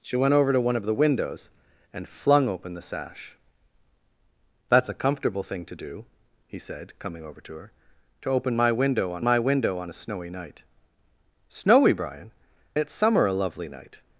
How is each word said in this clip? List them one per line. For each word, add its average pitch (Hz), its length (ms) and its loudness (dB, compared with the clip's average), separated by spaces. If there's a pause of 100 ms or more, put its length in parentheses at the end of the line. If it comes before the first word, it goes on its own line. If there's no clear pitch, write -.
She - 140 -8
went 135 180 4
over 143 180 4
to 131 100 4
one 120 140 0
of 107 100 -4
the 107 100 0
windows, 110 560 -2 (420)
and 92 160 -10
flung 143 400 4
open 90 240 -8
the 85 80 -10
sash. - 560 -12 (1300)
'That's 123 200 4
a 98 60 -6
comfortable 123 480 -2
thing 90 220 -8
to 92 100 -14
do,' 80 300 -12 (420)
he 98 100 -12
said, 85 400 -12
coming 85 260 -10
over 76 180 -14
to 80 140 -14
her, 90 160 -16 (500)
'to - 80 -4
open 131 260 0
my 120 160 4
window 113 400 0
on 87 120 -6
my 120 160 4
window 117 400 0
on 90 120 -8
a 82 120 -14
snowy 92 280 -8
night.' 87 340 -12 (880)
'Snowy, 233 440 6
Brian! 82 400 -6 (460)
It's 151 160 -2
summer 214 320 4
a 95 80 2
lovely 87 340 -2
night!' - 340 -16 (180)